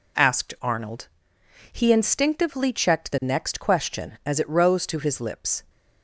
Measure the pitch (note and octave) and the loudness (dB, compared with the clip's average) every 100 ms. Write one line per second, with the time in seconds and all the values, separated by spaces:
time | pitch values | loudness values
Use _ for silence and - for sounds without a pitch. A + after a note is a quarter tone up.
0 | _ - C#3 - - - B2 A2+ A2 A#2 | _ 2 2 2 -8 -8 -4 -4 -6 -12
1 | - _ _ _ _ - - - A#3 A3 | -14 _ _ _ _ -20 -16 0 4 4
2 | G#3+ - C#4+ D4+ E4+ C4 C4+ A3 - D#3+ | 2 0 0 0 -2 0 -2 0 2 0
3 | - - C3 C#3+ - - - E3+ - - | 0 -4 0 -2 -2 -4 0 0 0 -8
4 | D#2+ - - C#3+ D3+ D#3+ F3 F#3 - D#3 | -10 -8 -4 -2 0 4 4 2 -2 -2
5 | D3 - A2+ - - - - _ _ _ | -2 -2 -6 -6 -6 -6 -8 _ _ _